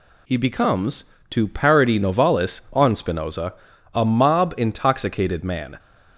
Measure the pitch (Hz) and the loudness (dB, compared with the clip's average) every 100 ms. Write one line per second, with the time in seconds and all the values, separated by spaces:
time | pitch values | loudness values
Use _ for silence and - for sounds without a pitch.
0 | _ _ _ 127 123 - 240 101 104 - | _ _ _ 0 0 0 0 0 -2 -6
1 | - _ _ - 107 - 143 151 123 107 | -10 _ _ -2 -2 0 4 4 4 2
2 | 98 95 156 120 92 - - 131 139 107 | 0 2 2 2 -2 -6 -6 2 2 2
3 | - 80 78 82 87 - - _ _ 117 | -4 -4 -6 -6 -6 -8 -20 _ _ -2
4 | 113 113 139 165 180 - 113 - 135 131 | 0 4 4 4 0 -2 -4 0 -2 0
5 | 101 - 92 87 90 85 67 - _ _ | -4 -2 -2 -2 -4 -6 -8 -18 _ _
6 | _ | _